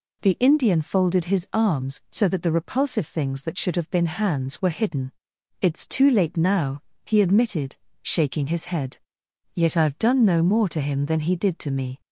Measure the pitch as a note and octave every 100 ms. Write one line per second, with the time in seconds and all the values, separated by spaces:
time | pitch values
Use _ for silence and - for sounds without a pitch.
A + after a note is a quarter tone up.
0 | _ _ G3+ F3+ C4 D4 A#3+ E3 D#3 F#3+
1 | F#3 F3+ E3+ F#3+ - A3 A3 C#3+ C3 -
2 | _ - F#3+ F3+ E3+ D#3+ - B3+ C#4 -
3 | D#3 - C3+ C3+ - F3+ - E3 E3 F3+
4 | E3+ D#3+ G#3 C#3+ C3 - F#3 D#3+ G#3+ C3+
5 | C3 _ _ _ _ _ F3+ - - -
6 | C#4 A3+ E3 E3 F3 G3 C3+ C#3 _ _
7 | - G#3+ F#3 G3+ A#3+ D#3+ C3+ - _ _
8 | - - D3 D#3 C#3 E3 - E3+ C3+ -
9 | _ _ _ _ _ - E3 E3+ D#3 -
10 | A3+ C4 G#3+ E3+ E3+ A3 G3+ D#3 C#3+ C#3
11 | C#3+ D#3+ D3+ F3+ G3+ E3 C#3+ C3+ B2+ C3
12 | _